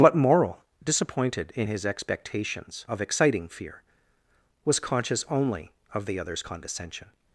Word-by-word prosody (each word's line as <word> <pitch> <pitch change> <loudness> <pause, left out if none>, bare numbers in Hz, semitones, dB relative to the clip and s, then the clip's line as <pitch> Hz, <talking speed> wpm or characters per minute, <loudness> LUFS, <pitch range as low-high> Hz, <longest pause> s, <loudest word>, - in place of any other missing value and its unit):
But 160 +1 +11
Morrel, 155 +3 +6 0.3
disappointed 130 -4 +1
in 115 -4 -1
his 105 -1 -3
expectations 105 +1 -4
of - - -4
exciting 85 - +3
fear, - - -13 0.8
was 150 -2 +4
conscious 125 -2 0
only 135 - -1 0.2
of 105 -2 -4
the 95 -1 -3
other's - - -5
condescension. - - -8
125 Hz, 130 wpm, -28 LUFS, 105-140 Hz, 0.8 s, But